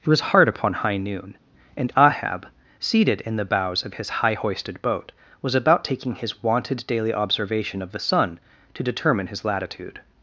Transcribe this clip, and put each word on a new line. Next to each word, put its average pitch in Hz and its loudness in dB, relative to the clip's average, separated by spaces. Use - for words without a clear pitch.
It - 0
was 151 6
hard 180 8
upon 104 -2
high 101 -2
noon; 98 -6
and 127 -2
Ahab, 104 4
seated 170 2
in 113 -4
the 107 -2
bows 95 0
of 101 -10
his - -8
high 110 0
hoisted 98 -4
boat, 107 -2
was 127 -2
about 143 4
taking 127 -4
his - -8
wonted 120 -2
daily 113 0
observation 104 -2
of 92 -8
the - -8
sun 107 0
to - -6
determine 120 0
his 101 -10
latitude. 95 -4